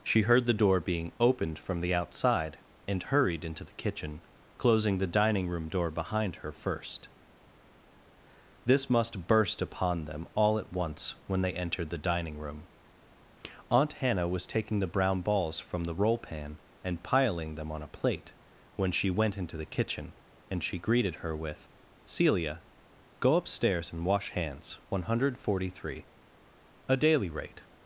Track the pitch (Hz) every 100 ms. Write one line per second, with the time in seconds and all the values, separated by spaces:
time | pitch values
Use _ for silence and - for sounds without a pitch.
0 | - 113 104 123 120 107 101 92 85 85
1 | 82 - 120 131 80 78 - 87 87 87
2 | 87 - 127 107 78 - - - - 95
3 | - 143 113 85 82 80 - - 110 -
4 | 78 78 - - - - 123 110 107 95
5 | 95 104 110 101 90 85 80 90 85 80
6 | 80 107 107 85 82 - 98 80 - -
7 | - - - - - - - - - -
8 | - - - - - - - 135 - 120
9 | 113 95 82 110 85 - 90 - 90 85
10 | 76 76 80 - 107 110 - 90 82 76
11 | - - - 95 92 87 85 - 80 82
12 | 87 87 82 76 76 76 87 - - -
13 | - - - - - - - 120 151 -
14 | 131 98 87 90 - 110 107 104 92 98
15 | 95 95 90 104 82 78 - 90 85 82
16 | 107 117 - 78 73 80 - - 92 82
17 | - 131 127 85 80 76 78 78 78 -
18 | 131 85 - - - - - - 95 87
19 | 98 92 107 98 85 78 78 - - -
20 | 76 - - - - 90 - 90 104 120
21 | 101 80 82 78 80 76 - - - -
22 | - - 170 98 78 82 - - - -
23 | - - 127 165 - - 113 87 85 82
24 | 85 98 - - 80 69 - - - 98
25 | 87 117 139 123 - 95 92 - 80 69
26 | - - - - - - - - - 131
27 | 156 151 92 76 76 - - -